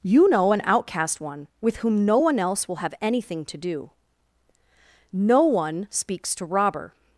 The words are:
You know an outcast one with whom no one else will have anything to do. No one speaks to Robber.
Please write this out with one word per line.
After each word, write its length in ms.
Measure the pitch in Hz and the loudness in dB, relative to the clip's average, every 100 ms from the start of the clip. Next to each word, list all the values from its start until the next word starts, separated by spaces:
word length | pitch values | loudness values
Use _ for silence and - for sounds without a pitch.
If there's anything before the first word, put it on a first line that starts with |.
You 260 | 180 247 381 | 4 6 6
know 220 | 233 185 | 6 4
an 100 | 208 | 2
outcast 560 | - 220 - 170 160 - | 2 0 0 -4 -4 -4
one 260 | 151 147 147 _ | -8 -10 -16 _
with 160 | 226 226 | -4 -2
whom 300 | 233 208 208 | 0 2 4
no 120 | 226 | 4
one 220 | 320 262 | 4 0
else 300 | 180 202 - | -2 -4 -6
will 80 | 170 | -6
have 180 | 165 - | -8 -4
anything 420 | 214 233 - 165 151 | -2 -2 -4 -8 -8
to 120 | 151 | -10
do. 320 | 175 156 151 _ _ _ _ _ _ _ _ _ _ _ _ | -8 -8 -10 _ _ _ _ _ _ _ _ _ _ _ _
No 300 | 185 208 254 | -2 4 4
one 460 | 330 208 156 165 202 | 4 2 -2 -6 -6
speaks 440 | - - 185 - - | -8 -6 -8 -6 -8
to 80 | |
Robber. 500 | 165 196 202 151 165 _ _ | -4 0 0 -2 -14 _ _